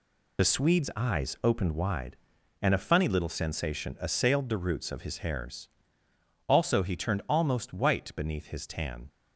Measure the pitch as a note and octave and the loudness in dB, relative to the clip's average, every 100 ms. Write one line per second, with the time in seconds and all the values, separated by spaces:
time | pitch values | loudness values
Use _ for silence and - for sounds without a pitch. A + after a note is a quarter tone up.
0 | _ _ _ - F#2+ - D3 F3 C#3+ - | _ _ _ 2 2 4 4 4 2 -2
1 | B2 F2 C2+ - A#2 A#2 F2+ D#2 F#2+ D#2+ | 0 0 -2 0 2 2 0 0 -2 -2
2 | B1+ - _ _ _ _ G2 F#2+ - F3 | -6 -14 _ _ _ _ 2 2 4 2
3 | E3+ F#2 E2 - D#2+ D#2 D#2+ D2+ - - | 4 2 0 -2 -4 -2 -4 -4 -6 -6
4 | F2 - B2 C#3 C3 G#2+ F2+ D2+ - C2 | -4 0 2 2 0 -2 0 -2 -4 -8
5 | D2+ - E2+ C#2 A#1+ - - _ _ _ | -8 -6 -4 -4 -6 -14 -18 _ _ _
6 | _ _ _ _ - C#3+ E3 A2 F#2 F2+ | _ _ _ _ 2 4 4 0 2 -2
7 | - G2+ - D3+ D#3+ B2+ - F2+ C#3 G#2 | 0 -2 0 0 2 0 -4 0 0 0
8 | - - D#2 D2+ - C#2+ - - D2 A#1 | -4 -6 -4 -4 -6 -10 -6 -6 -6 -6
9 | B1+ _ _ | -14 _ _